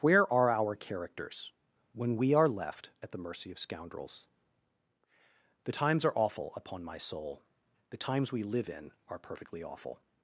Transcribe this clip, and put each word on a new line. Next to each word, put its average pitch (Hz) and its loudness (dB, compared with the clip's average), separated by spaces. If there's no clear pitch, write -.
Where 185 6
are 123 6
our 107 2
characters, - -8
when 120 0
we 131 4
are 151 8
left 90 -6
at - -12
the - -8
mercy 87 -8
of - -10
scoundrels? 80 -10
The 127 -2
times 151 2
are 143 4
awful 107 0
upon 87 -10
my 82 -10
soul, 76 -6
the 113 -12
times 135 0
we 120 -2
live 104 -2
in 76 -12
are 87 -10
perfectly - -12
awful!" 71 -10